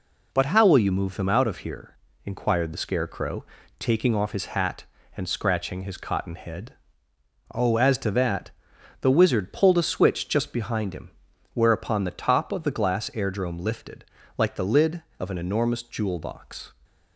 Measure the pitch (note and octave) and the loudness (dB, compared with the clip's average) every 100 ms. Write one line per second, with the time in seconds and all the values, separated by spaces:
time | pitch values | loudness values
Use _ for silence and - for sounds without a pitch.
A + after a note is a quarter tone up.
0 | _ _ _ C3 C3+ G#3 G#3+ C#3 G2 F#2+ | _ _ _ 0 2 6 8 8 6 2
1 | G2 F#2 F#2+ A2 B2 F2+ E2 B1+ - _ | -2 -2 0 2 0 -4 -8 -10 -14 _
2 | _ _ - F#2+ - F2+ E2 D#2 - F2 | _ _ -10 -6 0 0 0 -6 -4 -4
3 | E2 - D2 F#2 - - - _ - A2+ | -4 -6 -6 -6 -12 -20 -20 _ -2 0
4 | B2 G#2+ G#2 G2+ - G2 F#2 - - _ | 0 0 -2 -4 -4 -2 -4 -6 -20 _
5 | _ - F#2 - G#2 F2+ - F#2 F#2+ - | _ -8 -6 -2 0 -2 -4 -8 -8 -10
6 | - E2+ - F2 - E2 A2+ - _ _ | -4 -4 -4 -12 -10 -10 -12 -18 _ _
7 | _ _ _ _ _ - A#2+ A2+ C3 C3 | _ _ _ _ _ -2 0 4 4 2
8 | A2 G#2+ B2+ G2 - - _ _ - - | 0 0 0 -2 -6 -20 _ _ -20 -2
9 | C3+ C#3+ F3+ A#2+ F#2 - F#3+ F3 E3 - | 2 4 4 4 -2 2 4 4 0 4
10 | D#3 - - D3 - A#2+ G2+ A2+ G#2 D2+ | 2 2 -2 -2 -2 -6 -2 -4 -4 -6
11 | - _ _ _ _ A#2+ A#2 A2 - G#2+ | -14 _ _ _ _ 2 4 4 2 0
12 | F#2 - - B2+ - F#3+ D3+ A#2+ G2 F#2+ | 0 -2 2 2 2 -4 -2 0 0 0
13 | - A2+ G2 G2 F2 E2+ F#2+ A#2+ - - | -4 -4 -2 -2 -4 -2 -4 -6 -12 -18
14 | - _ - - A2 - G2 C3+ D#3+ E3 | -20 _ -14 -2 -2 0 2 4 2 -2
15 | _ _ F#2+ F2+ F2 G#2+ A#2+ A#2 - - | _ _ -6 -4 -2 0 0 -2 -6 -4
16 | G#2 F2 - G1+ - - - _ _ _ | -2 -2 -6 -10 -16 -18 -18 _ _ _
17 | _ | _